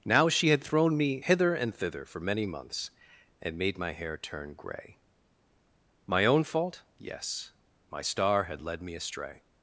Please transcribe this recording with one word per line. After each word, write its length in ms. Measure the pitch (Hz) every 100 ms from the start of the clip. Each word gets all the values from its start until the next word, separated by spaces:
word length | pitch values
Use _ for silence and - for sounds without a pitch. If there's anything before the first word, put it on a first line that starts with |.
Now 260 | 104 120 160
she 200 | - 156
had 140 | 147
thrown 340 | - 156 165 151
me 240 | 143 135
hither 340 | - 180 175
and 220 | 160 120
thither 300 | - 87 76
for 160 | 67 -
many 260 | 90 107 104
months, 440 | 73 62 - - _ - - _ _
and 180 | 85 82
made 180 | 95 92
my 160 | 87
hair 240 | 78 82 78
turn 360 | - 76 73
grey. 460 | 71 50 - - - _ _ _ _ _ _ _ _ _ _ -
My 180 | 92
own 200 | 107 147
fault? 380 | 156 160 175 - _ _
Yes, 520 | - - - - - _ _ _ _
my 100 | 73
star 440 | - - 98 101
had 160 | 87 76
led 200 | 80 82
me 140 | 90
astray. 480 | 82 - - 71 73 _ _